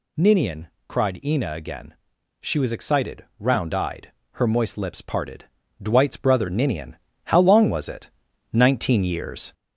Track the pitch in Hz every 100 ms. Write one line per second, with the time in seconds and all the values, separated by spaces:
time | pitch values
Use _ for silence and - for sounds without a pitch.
0 | _ - 190 208 107 78 85 _ _ 131
1 | 104 95 143 151 87 78 78 67 58 _
2 | _ _ _ _ - 151 127 113 - 143
3 | 98 - - _ 107 123 85 95 80 -
4 | - _ _ - 117 117 113 - 95 -
5 | - - 69 - - _ _ _ 104 120
6 | 143 - 135 127 92 95 139 82 67 -
7 | _ _ - 175 185 214 185 82 73 62
8 | - _ _ _ _ 113 123 127 - 117
9 | 92 85 71 - - _ _